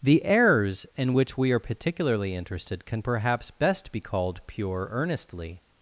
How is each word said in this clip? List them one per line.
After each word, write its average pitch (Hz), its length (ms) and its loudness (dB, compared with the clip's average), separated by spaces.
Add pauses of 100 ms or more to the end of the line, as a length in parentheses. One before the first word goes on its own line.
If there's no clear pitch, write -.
The 143 220 6
errors 170 680 4
in 127 180 0
which 127 260 2
we 131 140 2
are 120 80 4
particularly 113 760 -2
interested 90 520 -8
can 113 160 -4
perhaps 120 500 -2
best - 400 -2
be 113 80 -6
called 92 480 -4
pure 95 440 -4
earnestly. 104 680 -6 (240)